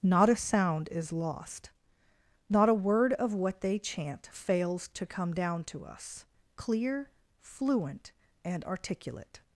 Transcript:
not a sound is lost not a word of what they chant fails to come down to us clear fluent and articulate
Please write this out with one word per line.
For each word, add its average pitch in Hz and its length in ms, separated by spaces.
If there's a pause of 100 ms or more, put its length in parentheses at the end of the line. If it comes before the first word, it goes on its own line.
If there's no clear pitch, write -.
not 185 260
a 240 60
sound 170 540
is 165 220
lost 165 580 (800)
not 208 200
a 226 40
word 220 400
of 226 200
what 190 280
they 196 160
chant 147 540
fails 180 640
to 185 100
come 175 280
down 170 320
to - 200
us - 400 (300)
clear 262 560 (300)
fluent 214 680 (320)
and 180 220
articulate - 760 (140)